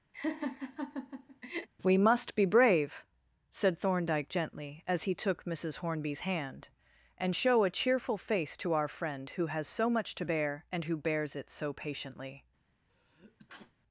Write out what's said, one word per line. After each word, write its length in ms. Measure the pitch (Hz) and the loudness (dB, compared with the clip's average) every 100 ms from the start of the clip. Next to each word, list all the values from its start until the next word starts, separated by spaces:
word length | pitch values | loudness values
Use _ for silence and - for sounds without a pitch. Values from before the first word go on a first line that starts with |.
| _ - 311 - 277 - 269 - 285 277 - 269 - - - 349 - _ | _ -6 -6 -2 -6 -6 -12 -8 -8 -8 -12 -16 -18 -18 -10 -10 -10 _
"We 140 | 185 190 | 2 6
must 380 | 208 233 - | 6 4 2
be 100 | - | 2
brave," 600 | 185 214 254 170 143 - - _ _ _ _ | 4 6 8 6 2 -6 -20 _ _ _ _
said 300 | - 196 170 | 2 2 4
Thorndyke 500 | 196 180 170 151 143 | 2 2 2 0 0
gently, 540 | 180 160 147 147 147 - | -2 -2 -6 -10 -8 -2
as 180 | 175 | 0
he 100 | 202 | 0
took 320 | 175 202 180 175 | 0 0 -2 -2
Missus 300 | 165 165 147 | -2 -2 -2
Hornby's 440 | 170 160 147 143 | -2 -2 -2 -4
hand, 480 | 190 180 139 131 - _ _ _ _ _ | -4 -4 -4 -10 -18 _ _ _ _ _
"and 180 | 185 | 0
show 300 | 175 254 247 | 2 4 6
a 60 | 190 | 4
cheerful 480 | - 254 254 - 208 | 2 0 0 0 -4
face 400 | - 208 151 - | 0 0 0 -4
to 160 | 175 | 0
our 160 | 156 151 | 0 0
friend 400 | - 160 139 135 | -4 -6 -6 -8
who 180 | - 160 | -4 -2
has 180 | 156 | 0
so 240 | 147 - 226 | -2 0 2
much 240 | 233 - | 0 -2
to 100 | - | -6
bear 420 | 165 160 151 147 _ | -2 0 0 -4 _
and 120 | 175 | -6
who 120 | 156 160 | -2 -2
bears 400 | 160 156 151 143 | 0 0 -2 -6
it 140 | - | -6
so 240 | - 151 | -4 -4
patiently. 720 | 143 151 143 139 123 135 135 _ _ _ _ _ _ _ _ 196 _ - - - _ _ | -4 -8 -8 -10 -10 -14 -14 _ _ _ _ _ _ _ _ -20 _ -20 -20 -20 _ _